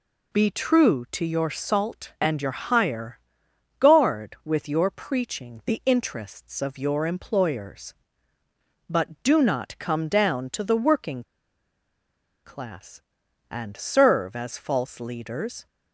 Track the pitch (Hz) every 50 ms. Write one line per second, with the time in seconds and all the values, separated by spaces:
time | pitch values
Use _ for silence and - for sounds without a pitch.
0 | _ _ _ _ _ _ _ 208 214 208 _ - - - 320 330 320 240 151 123
1 | 120 _ - - 170 165 160 165 160 151 - - - - 214 202 202 220 - _
2 | - - _ _ - 160 156 139 139 135 127 - - - 247 233 214 156 117 110
3 | 113 113 - _ _ _ _ _ _ _ _ _ _ _ _ _ - 285 320 320
4 | 262 165 117 107 107 - - _ _ 156 156 147 - 151 147 160 175 196 _ -
5 | - - 269 254 240 - - - 127 120 117 110 _ - 220 - _ 262 254 247
6 | - - - 120 104 - - - _ _ - - 143 139 131 - 131 143 143 147
7 | 156 165 180 185 - - 233 196 185 165 139 110 101 95 - - - - _ _
8 | _ _ _ _ _ _ _ _ _ _ _ _ _ _ _ _ _ - 165 170
9 | 156 - 160 _ _ 254 302 320 277 214 151 123 - _ - _ - - 160 160
10 | 160 151 202 208 214 190 139 127 131 127 - - 202 196 226 226 226 302 311 -
11 | - 170 135 123 117 _ _ _ _ _ _ _ _ _ _ _ _ _ _ _
12 | _ _ _ _ _ _ _ _ _ - - - 127 113 98 85 - - - -
13 | _ _ _ _ _ _ _ _ _ _ - - 117 104 98 - - - - 269
14 | 277 247 175 113 92 95 113 127 120 123 - - _ - 143 127 127 - - -
15 | 120 117 123 117 113 - 113 131 196 240 - - - _ _ _ _ _